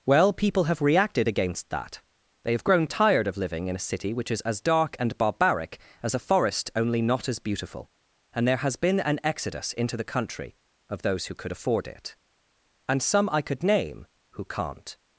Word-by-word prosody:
Well, 165 +10 +7
people 200 -2 +2
have 165 -1 -1
reacted 145 - +4
against 90 -5 -1
that; - - -7 0.4
they 115 - 0
have 115 - -1
grown 175 -5 +5
tired 215 - +4
of 95 - -4
living 90 -2 -4
in 90 - -3
a 95 - -4
city 100 +3 -4
which 120 0 -4
is 110 - 0
as 110 -3 -2
dark 160 -2 +2
and 120 -3 -2
barbaric 110 -2 +1 0.2
as - - -2
a - - -3
forest - - +2
only 115 +1 +1
not 125 +3 0
as 120 -3 -2
beautiful, 105 -3 -7 0.4
and 120 +1 +1
there 130 +1 +2
has 135 -3 0
been 185 +3 +2
an 150 -4 0
exodus 155 0 -3
into 120 0 -2
the 115 - -6
country - - -5 0.3
of - - -8
those 95 -3 -1
who - - -8
could - - -9
afford - - -1
it, - - -12 0.7
and 135 0 +1
some 205 +9 +4
I 155 0 +1
could 140 0 -5
name 210 +3 +1 0.2
who - - -10
can't. - - -7
125 Hz, 200 wpm, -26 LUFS, 115-160 Hz, 0.7 s, Well